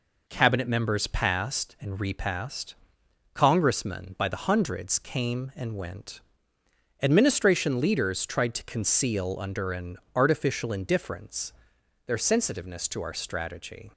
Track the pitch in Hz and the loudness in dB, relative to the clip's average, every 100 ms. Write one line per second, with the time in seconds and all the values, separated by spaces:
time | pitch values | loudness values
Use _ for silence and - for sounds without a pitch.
0 | _ _ _ - 127 123 120 117 110 104 | _ _ _ 4 6 6 2 0 2 0
1 | - - 101 90 107 - - - 104 98 | 0 0 2 0 -2 -4 -8 -8 -8 -2
2 | 98 98 101 90 123 - - - _ _ | -2 -2 -4 -4 -6 -8 -12 -16 _ _
3 | _ _ _ - 143 170 151 - 101 92 | _ _ _ 4 6 6 4 2 -4 -8
4 | 92 - 98 90 - 220 190 90 95 - | -10 -4 -2 -2 2 2 2 -2 -2 -4
5 | - 131 120 123 131 - 117 104 87 95 | -4 -4 -2 -4 -6 -8 -6 -6 -6 -10
6 | - - _ _ _ _ _ _ _ _ | -14 -18 _ _ _ _ _ _ _ _
7 | 139 160 277 - 202 175 156 123 160 202 | 6 8 6 6 4 4 0 0 0 2
8 | 95 92 - - 120 - - 117 101 - | 0 -2 -4 0 -2 -2 -6 -4 0 0
9 | 131 101 90 95 95 98 95 90 90 90 | 0 0 -2 -4 -4 -4 -4 -4 -8 -12
10 | _ 127 139 151 143 - 117 101 95 175 | _ 2 2 2 0 -2 -4 -4 0 0
11 | - 92 104 - - - _ _ _ _ | 0 -10 -10 -10 -10 -12 _ _ _ _
12 | - 117 - 233 - 101 90 85 - 113 | -4 -2 2 2 2 -6 -8 -6 -6 -4
13 | 82 - - 85 82 85 - - - | -6 -6 -6 -4 -4 -8 -12 -14 -16